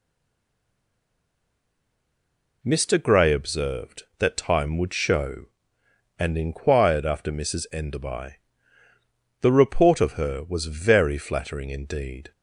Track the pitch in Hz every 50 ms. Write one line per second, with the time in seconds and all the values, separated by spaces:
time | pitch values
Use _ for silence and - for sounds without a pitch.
0 | _ _ _ _ _ _ _ _ _ _ _ _ _ _ _ _ _ _ _ _
1 | _ _ _ _ _ _ _ _ _ _ _ _ _ _ _ _ _ _ _ _
2 | _ _ _ _ _ _ _ _ _ _ _ _ _ 120 151 160 - - 208 165
3 | - 131 110 95 85 78 76 69 - - - 80 71 67 65 62 - - _ -
4 | - _ _ _ 101 92 - - - - 87 78 73 73 78 82 90 92 - -
5 | - - 95 76 69 67 67 - - _ _ _ _ _ _ _ _ _ _ _
6 | _ _ _ - 87 82 80 80 80 82 82 - - 151 139 123 110 87 80 76
7 | 71 78 76 - _ 78 76 76 73 - - 85 - - - 80 78 73 71 69
8 | 64 67 62 60 65 69 - _ _ _ _ _ _ _ _ _ _ _ _ _
9 | _ _ _ _ _ _ _ _ - 127 127 139 135 - - - 170 175 165 -
10 | 101 76 - - 78 71 67 67 78 85 87 82 80 82 76 78 87 110 110 104
11 | 85 73 73 71 - - 76 69 64 - 73 71 67 67 67 69 71 71 78 73
12 | 69 65 64 65 69 - _ _